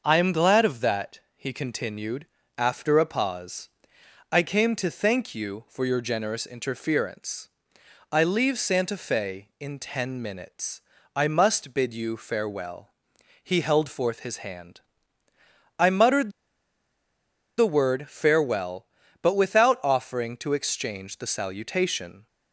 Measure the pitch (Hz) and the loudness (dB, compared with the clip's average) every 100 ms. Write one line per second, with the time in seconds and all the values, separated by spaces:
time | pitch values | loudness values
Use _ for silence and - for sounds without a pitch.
0 | 151 160 180 160 175 214 220 123 117 101 | 4 4 4 4 6 6 4 0 0 0
1 | - - _ _ 135 123 135 - 113 107 | -4 -14 _ _ -10 -6 -8 -6 -8 -6
2 | 107 131 - _ _ - 123 - - 151 | -6 -8 -10 _ _ -2 -2 0 2 4
3 | 160 131 101 90 90 - - _ _ _ | 4 -2 -4 -4 -12 -16 -18 _ _ _
4 | - - _ 170 170 208 226 226 180 - | -20 -20 _ 0 2 0 0 0 -6 0
5 | 208 247 - 110 104 101 - - 131 123 | 0 0 -4 -6 -6 -8 -12 -4 -2 -2
6 | 117 113 107 113 - 120 - 127 - 147 | -2 -4 -4 -6 -8 -8 -8 -6 -2 0
7 | 98 92 - - - _ _ _ _ - | -2 -8 -12 -12 -14 _ _ _ _ -20
8 | _ 156 165 208 262 247 - 185 185 202 | _ 2 2 2 0 -2 0 0 0 -6
9 | - 117 101 95 101 _ 143 143 - 139 | -2 -2 -2 -8 -14 _ -12 -10 -8 -6
10 | 127 127 113 92 90 - - - _ _ | -6 -6 -8 -10 -14 -12 -12 -12 _ _
11 | _ 139 151 156 208 - 127 135 127 113 | _ -2 0 4 4 2 -4 -2 -2 -2
12 | 113 113 - 110 107 98 87 90 95 _ | -6 -6 -4 -4 -4 -6 -10 -12 -18 _
13 | _ _ _ _ - 180 139 151 151 - | _ _ _ _ -2 0 4 2 2 -2
14 | 120 113 123 - 104 87 87 - _ _ | -4 -4 -10 -10 -12 -12 -16 -20 _ _
15 | _ _ _ _ _ _ _ - 180 190 | _ _ _ _ _ _ _ 2 2 6
16 | 233 277 220 - _ _ _ _ _ _ | 6 6 0 -8 _ _ _ _ _ _
17 | _ _ _ _ _ - 220 147 131 131 | _ _ _ _ _ 0 2 4 2 0
18 | 143 - 151 156 139 104 90 92 _ _ | -6 0 4 4 2 -2 -4 -10 _ _
19 | _ _ 170 196 190 214 240 247 139 131 | _ _ 0 2 4 6 6 4 2 0
20 | - 123 117 120 147 143 - - 120 101 | 0 -6 -6 -6 -2 -2 -2 -4 -6 -6
21 | 95 - 123 - 98 98 - 185 180 - | -12 -10 -8 -6 -6 -6 -6 -2 -2 -2
22 | 87 95 110 _ _ | -8 -16 _ _ _